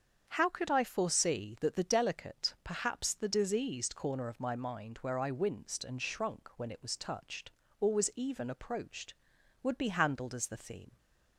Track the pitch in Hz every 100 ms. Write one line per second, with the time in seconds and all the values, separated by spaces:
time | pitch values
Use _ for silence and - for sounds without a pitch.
0 | _ _ _ - 349 - 339 277 240 -
1 | 180 - 180 120 104 - 156 - 180 226
2 | 233 - - - - - - 170 240 -
3 | - - 208 208 196 214 269 127 117 -
4 | 147 131 117 113 123 120 127 113 110 113
5 | 131 127 139 131 202 107 - - - 127
6 | - - 220 120 - - 120 - 120 -
7 | - 123 - - - _ _ _ 208 214
8 | 208 - 262 254 240 - - 233 - -
9 | - - _ _ _ _ 254 269 240 180
10 | 156 135 123 123 - 110 - 95 92 -
11 | _ _ _